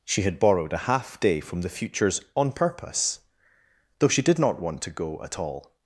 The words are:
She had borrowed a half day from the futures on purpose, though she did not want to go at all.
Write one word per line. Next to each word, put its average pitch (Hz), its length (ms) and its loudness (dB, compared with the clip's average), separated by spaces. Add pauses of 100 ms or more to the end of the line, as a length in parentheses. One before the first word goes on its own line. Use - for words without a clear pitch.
She - 180 -2
had 92 160 0
borrowed 90 340 4
a 82 160 -4
half 127 300 -2
day 87 200 4
from 85 220 -8
the 90 80 -4
futures - 520 -2 (140)
on 139 160 0
purpose, - 680 -4 (800)
though 147 80 6
she - 140 4
did 170 180 4
not 131 220 2
want 82 220 -4
to - 60 -8
go 80 340 -6
at - 160 -10
all. 71 320 -8 (140)